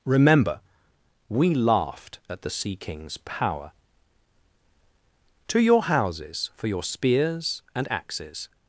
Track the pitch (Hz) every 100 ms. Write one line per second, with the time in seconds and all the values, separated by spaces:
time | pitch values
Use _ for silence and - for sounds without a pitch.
0 | - 135 143 156 92 73 _ _ _ _
1 | _ _ _ 107 175 143 117 107 73 -
2 | - - - 87 - - 104 92 - 78
3 | 78 - - - 110 76 73 _ _ _
4 | _ _ _ _ _ _ _ _ _ _
5 | _ _ _ _ - 226 233 233 160 151
6 | 98 80 76 78 - _ 113 92 - -
7 | 131 123 160 165 160 - _ 127 123 107
8 | - - 78 - - _